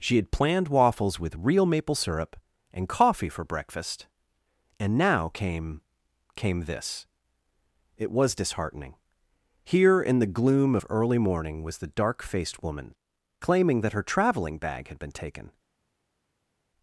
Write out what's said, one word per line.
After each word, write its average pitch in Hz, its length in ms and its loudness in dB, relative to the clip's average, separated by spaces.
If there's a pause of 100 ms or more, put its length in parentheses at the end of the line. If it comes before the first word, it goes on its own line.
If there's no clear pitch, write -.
She - 140 2
had 107 160 2
planned 170 360 2
waffles 120 520 4
with 82 160 -6
real 147 300 2
maple 156 300 0
syrup 80 420 -4 (360)
and 90 140 -4
coffee 226 420 2
for 85 140 -8
breakfast. - 640 -8 (720)
And 104 180 0
now 147 300 2
came 80 540 -6 (560)
came 87 280 -2
this. - 400 -8 (920)
It - 160 -6
was 123 200 2
disheartening. 73 600 -6 (720)
Here 185 360 4
in 127 200 2
the 101 120 0
gloom 135 440 4
of 98 160 0
early 117 280 2
morning 80 440 0
was 80 160 -10
the 80 140 -10
dark 110 340 -2
faced - 400 -6
woman 73 320 -8 (440)
claiming 170 420 2
that 104 120 -2
her 104 100 -2
traveling 127 540 0
bag 69 300 -8
had 69 100 -16
been 73 140 -12
taken. - 420 -12 (1300)